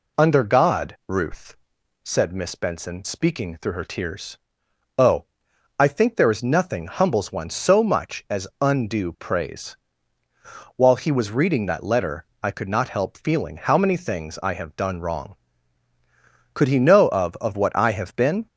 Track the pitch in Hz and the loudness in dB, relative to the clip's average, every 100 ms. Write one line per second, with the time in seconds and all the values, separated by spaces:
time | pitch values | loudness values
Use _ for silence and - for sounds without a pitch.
0 | _ - 160 143 107 127 170 92 73 - | _ 2 4 4 4 4 4 0 -6 -12
1 | - 95 82 - - - _ _ _ _ | -4 -2 -2 -8 -18 -20 _ _ _ _
2 | - - 92 95 87 - 92 85 - 90 | -4 0 0 -2 -8 -6 -6 -6 -10 -10
3 | - - 165 160 92 82 110 92 85 - | -12 -2 -2 -2 -10 -6 -6 -6 -8 -6
4 | 87 80 - - _ _ _ _ _ - | -8 -8 -16 -18 _ _ _ _ _ 4
5 | 127 82 _ _ _ _ _ - 143 - | 4 4 _ _ _ _ _ 0 0 2
6 | 233 240 151 143 123 160 180 92 82 - | 0 2 2 2 0 0 0 -8 -8 -2
7 | 185 110 92 92 82 - - 202 220 113 | 0 0 -2 -8 -8 -4 2 4 4 -2
8 | - - _ 104 95 _ 139 139 107 110 | -4 -16 _ -6 -6 _ 0 2 -2 -2
9 | 87 - - 90 76 - - - _ _ | -4 -8 -2 -2 -2 -10 -16 -20 _ _
10 | _ _ _ _ - - - - 127 123 | _ _ _ _ -20 -20 -20 4 4 4
11 | 165 135 101 113 180 143 95 85 95 120 | 2 0 0 0 0 0 -2 -4 0 0
12 | 87 73 _ _ 104 - 95 107 127 110 | 0 -8 _ _ -6 -6 -4 -2 -2 -4
13 | 95 _ - 156 80 78 - 151 196 175 | -4 _ -4 -2 -4 -6 0 2 2 -2
14 | - 90 78 - 95 90 85 - 98 90 | -4 -6 -8 -8 -6 -6 -10 -6 -4 -4
15 | 85 80 69 - _ _ _ _ _ _ | -6 -6 -8 -18 _ _ _ _ _ _
16 | _ _ _ _ _ - 131 135 135 202 | _ _ _ _ _ 0 2 4 6 6
17 | 156 95 87 - 113 98 98 - 113 101 | 6 2 -2 -4 -6 0 0 2 0 0
18 | 90 - 131 196 226 | -6 0 0 0 -6